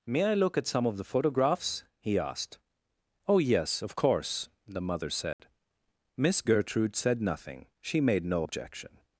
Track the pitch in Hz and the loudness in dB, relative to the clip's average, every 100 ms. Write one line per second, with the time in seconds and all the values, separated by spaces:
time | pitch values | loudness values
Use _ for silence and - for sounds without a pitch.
0 | - 135 202 208 190 147 127 127 120 101 | -2 0 2 2 2 0 0 0 0 -2
1 | 95 127 151 131 135 180 - - - _ | -2 0 2 4 2 2 -4 -8 -14 _
2 | 110 101 71 64 - - _ _ _ _ | -2 0 -2 -6 -12 -14 _ _ _ _
3 | _ _ - 202 135 101 78 - 107 - | _ _ 2 4 6 2 2 -6 -6 0
4 | 143 90 73 - - _ - 95 90 85 | 2 2 -2 -8 -10 _ -10 -6 -4 -2
5 | 76 - 85 73 - _ _ _ _ _ | -4 -4 -6 -8 -14 _ _ _ _ _
6 | _ - 147 190 - 110 104 113 110 - | _ 0 0 0 2 2 2 0 0 0
7 | 123 120 101 76 - 65 - _ - 160 | -2 0 -2 -4 -8 -16 -18 _ -4 0
8 | 135 98 87 87 80 - - - - - | 2 2 0 -2 -2 -6 -10 -14 -16 -20
9 | _ | _